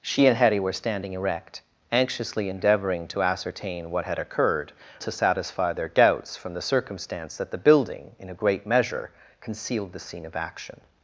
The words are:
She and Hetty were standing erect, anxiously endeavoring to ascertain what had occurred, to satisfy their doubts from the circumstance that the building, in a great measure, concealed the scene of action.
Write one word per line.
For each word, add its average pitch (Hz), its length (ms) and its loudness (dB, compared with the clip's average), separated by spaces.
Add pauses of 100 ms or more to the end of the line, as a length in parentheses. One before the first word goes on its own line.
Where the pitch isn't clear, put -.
She - 220 2
and 123 100 8
Hetty 107 240 4
were 95 140 0
standing 98 400 -6
erect, 92 480 -4 (300)
anxiously 120 580 -2
endeavoring 95 640 2
to 98 140 -2
ascertain 90 680 -4
what 87 140 -2
had 95 120 -4
occurred, 82 540 -2 (280)
to - 120 -6
satisfy 92 640 0
their 82 160 -4
doubts 101 480 4
from 87 180 -10
the 87 60 -4
circumstance 95 800 -4
that 98 120 -6
the 92 60 -6
building, 113 640 4
in 95 80 -10
a 92 60 -10
great 101 300 0
measure, 107 460 0 (300)
concealed 104 500 -4
the 92 80 -12
scene 87 260 -12
of 82 120 -10
action. - 420 -8 (240)